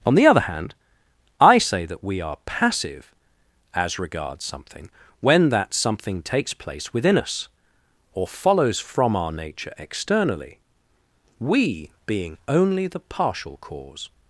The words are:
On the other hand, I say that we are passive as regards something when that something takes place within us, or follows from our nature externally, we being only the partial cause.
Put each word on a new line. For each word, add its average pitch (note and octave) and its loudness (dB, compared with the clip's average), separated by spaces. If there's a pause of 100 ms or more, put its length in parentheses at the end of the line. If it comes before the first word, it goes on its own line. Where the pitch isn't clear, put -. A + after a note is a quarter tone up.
On C3 4
the A#3+ 6
other A3+ 8
hand, D#2+ -8 (640)
I G3+ 10
say F2+ 0
that E2+ -10
we F#2+ -4
are D#2 -6
passive - -4 (640)
as F2+ -2
regards D2+ -8
something - -14 (300)
when D#3 6
that G#2+ 0
something G#2 -4
takes - -4
place - -12
within B2 4
us, - -4 (640)
or F#2 -4
follows E3 2
from A#2+ 0
our E2 -2
nature D#2+ -10
externally, F#2+ -4 (800)
we C3+ 0 (160)
being F2+ -4 (120)
only F#3+ 2
the F3+ -8
partial G2+ -6
cause. C#2 -14 (200)